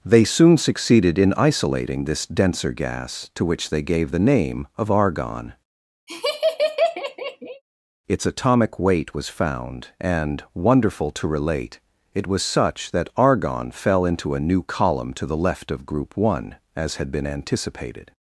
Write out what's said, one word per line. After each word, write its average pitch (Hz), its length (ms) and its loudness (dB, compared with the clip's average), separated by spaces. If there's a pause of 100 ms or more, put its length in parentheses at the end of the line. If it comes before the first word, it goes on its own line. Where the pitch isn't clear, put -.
They 113 200 8
soon 165 340 6
succeeded 92 600 4
in 98 140 6
isolating 69 720 0
this 73 200 -4
denser 87 460 0
gas, 64 640 -8
to - 100 -2
which 82 240 -2
they 78 140 -2
gave 82 300 0
the 85 80 0
name 85 580 2
of 107 120 -4
argon. 73 680 -2 (2500)
Its - 160 -2
atomic 117 540 2
weight 90 360 0
was 73 140 -6
found, 64 600 -6 (120)
and, 78 440 -2 (100)
wonderful 98 560 2
to - 180 -6
relate, 73 520 -4 (340)
it 98 140 -4
was 92 160 0
such - 480 -2
that 85 240 -2
argon 76 560 2
fell 95 320 0
into 82 300 -2
a 69 60 -2
new 87 220 0
column 67 520 -2
to - 120 -8
the 76 100 -4
left 82 360 -4
of 67 140 -8
Group 76 300 -6
one, 87 380 -2 (220)
as 78 200 -4
had 69 140 -6
been 71 160 -4
anticipated. - 840 -8 (180)